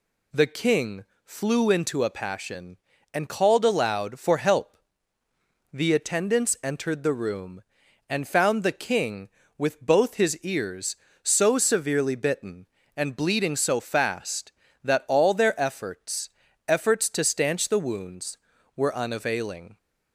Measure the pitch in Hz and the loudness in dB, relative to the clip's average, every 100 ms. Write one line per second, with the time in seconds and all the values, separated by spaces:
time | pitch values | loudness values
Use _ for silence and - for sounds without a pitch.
0 | _ _ _ 139 151 - 240 208 117 98 | _ _ _ 0 0 0 0 0 -2 -10
1 | - _ _ - 208 240 226 185 160 147 | -16 _ _ -6 0 2 4 2 0 -2
2 | 117 - 104 98 - 92 90 90 _ _ | -2 -2 -8 -8 -10 -12 -14 -20 _ _
3 | _ 151 151 - 196 233 226 180 117 104 | _ -8 -8 0 4 4 2 2 0 0
4 | 104 127 - 156 175 180 - _ _ _ | -6 -6 0 2 4 2 0 _ _ _
5 | _ _ _ _ _ _ _ 135 165 151 | _ _ _ _ _ _ _ -2 2 2
6 | - 170 196 233 240 - 135 147 - 156 | 0 -6 0 0 0 -4 -6 -6 -6 -2
7 | 151 127 113 98 92 92 _ _ _ _ | -2 0 -2 -4 -10 -16 _ _ _ _
8 | _ 143 139 175 190 220 190 - - 240 | _ -8 0 2 4 2 -2 -4 -4 -2
9 | 123 101 98 _ _ - 147 - 120 170 | -2 -6 -14 _ _ -4 -4 -4 4 4
10 | 240 - 175 143 180 175 101 92 - - | 4 2 0 0 -4 -4 -4 -6 -10 -10
11 | _ _ - - 208 254 - 208 143 143 | _ _ -2 2 4 4 2 0 2 0
12 | 135 127 143 139 98 87 92 _ _ - | 0 0 -2 -2 -6 -14 -20 _ _ -4
13 | 147 123 160 220 185 147 - 123 - 151 | -4 -2 0 2 2 0 0 0 2 2
14 | 123 87 - - - _ _ _ 127 135 | 2 -2 -8 -8 -10 _ _ _ 0 0
15 | - 135 170 202 220 - 135 - 101 90 | 4 4 4 4 2 2 -4 -4 -10 -10
16 | - - - _ _ _ - 160 220 226 | -8 -8 -10 _ _ _ 0 0 2 0
17 | - - 156 - 147 175 - 214 143 104 | 0 -2 -2 0 -2 0 0 0 0 -6
18 | 92 90 - - _ _ _ - 139 127 | -8 -12 -14 -16 _ _ _ -2 -2 -2
19 | 120 113 117 117 110 87 87 107 _ _ | -6 -4 -4 -4 -4 -10 -14 -20 _ _
20 | _ | _